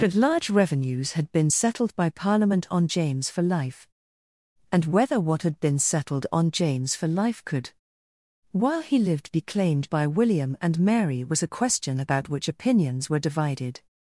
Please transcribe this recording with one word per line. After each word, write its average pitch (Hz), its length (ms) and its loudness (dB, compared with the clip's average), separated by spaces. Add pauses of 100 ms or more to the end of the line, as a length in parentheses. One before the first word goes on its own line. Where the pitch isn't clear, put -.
But 190 140 2
large 294 340 2
revenues 139 640 0
had 156 200 -4
been 156 200 2
settled 226 480 0
by 175 120 0
Parliament 202 640 2
on 175 160 2
James 143 460 -2
for 180 100 -4
life; 170 460 -2 (840)
and 180 140 4
whether 220 340 2
what 160 220 0
had 160 180 -2
been 143 200 0
settled 139 520 -2
on 165 200 2
James 135 440 -2
for - 120 -4
life 202 380 -2
could, 127 260 -6 (800)
while 285 320 0
he 277 160 0
lived, 180 320 0
be 160 100 0
claimed 160 480 0
by 151 180 0
William 156 540 0
and 170 180 0
Mary, 180 460 2
was 156 160 -2
a 170 60 -2
question 143 520 -2
about 135 300 -2
which 143 180 -4
opinions 151 600 0
were 151 100 0
divided. 143 640 -4 (200)